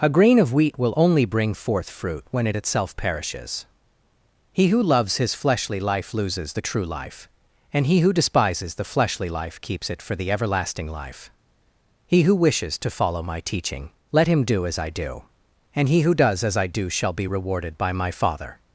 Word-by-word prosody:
A 150 - +6
grain 210 - +7
of 185 - +4
wheat 150 +1 +2
will 120 -2 0
only 160 -5 +5
bring 110 -2 -1
forth - - -3
fruit - - -7
when 120 -3 0
it 105 0 -1
itself 105 - -2
perishes. - - -5 0.9
He 190 0 +5
who 230 +6 +4
loves 125 - +3
his 125 -3 0
fleshly 120 -7 -1
life 100 -1 -3
loses 95 -7 -4
the - - -5
true - - -2
life, - - -10 0.5
and 145 -1 +2
he 180 0 +5
who 190 +3 +4
despises 95 - +2
the - - -5
fleshly 90 - -1
life 80 0 -7
keeps - - -6
it - - -7
for - - -6
the 95 0 -5
everlasting 100 -7 -2
life. 75 -5 -12 0.7
He 175 0 +5
who 195 +5 +5
wishes 165 -5 +2
to - - -4
follow 85 -1 -2
my 80 -1 -6
teaching, 70 -1 -5 0.2
let 160 +2 +5
him 160 -6 +4
do 100 -8 0
as 85 - -3
I 80 0 -5
do. - - -8 0.5
And 145 -2 +2
he 165 +3 +5
who 170 +3 +4
does 125 - +3
as 105 -3 0
I 95 - +1
do 90 0 -4
shall 90 +2 -1
be 100 +2 -4
rewarded 95 -4 -5
by 90 -2 -1
my 90 -1 -3
Father. - - -3
105 Hz, 200 wpm, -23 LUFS, 90-150 Hz, 0.9 s, grain